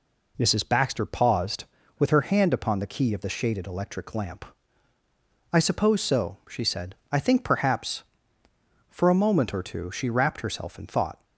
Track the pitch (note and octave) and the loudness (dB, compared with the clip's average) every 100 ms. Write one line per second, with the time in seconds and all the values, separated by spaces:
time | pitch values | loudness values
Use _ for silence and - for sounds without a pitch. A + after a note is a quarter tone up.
0 | _ _ _ - A#2 G#2+ - A#2+ C3+ - | _ _ _ -2 0 0 2 2 2 -2
1 | G#2 - B2 F#2+ F#2+ - - _ _ _ | -6 2 2 2 -2 -8 -14 _ _ _
2 | D3 D3+ - G3+ F#3+ C3 - G2+ - - | 4 4 4 2 2 2 0 -2 -2 -2
3 | B2+ G#2 F#2+ - A#2 G2+ F#2 F2+ G2 - | 0 0 -4 -2 -2 -2 -4 -6 -6 -8
4 | - A2+ F#2 E2 - _ _ _ _ _ | -6 -6 -6 -10 -18 _ _ _ _ _
5 | _ _ _ _ _ E3+ - - G#3+ G#3+ | _ _ _ _ _ 2 2 2 2 2
6 | - C3 F2 F#2 - - A2+ F#2 F2+ - | 2 0 0 -8 -14 -6 -4 -4 -10 -14
7 | _ C#3+ C#3+ B3+ - B2+ C#3 A#2 - - | _ -2 2 0 2 0 2 0 -4 -10
8 | _ _ _ _ _ _ _ _ _ - | _ _ _ _ _ _ _ _ _ 2
9 | F3 F3+ G#3+ F#3 A#2 G2 - - E2+ - | 4 4 4 2 2 -2 -6 -8 -8 -6
10 | B2 A#2 D3 - - - - - F2+ B2 | -2 2 0 0 -6 -6 -10 -12 -4 -2
11 | E2 - _ | -2 -6 _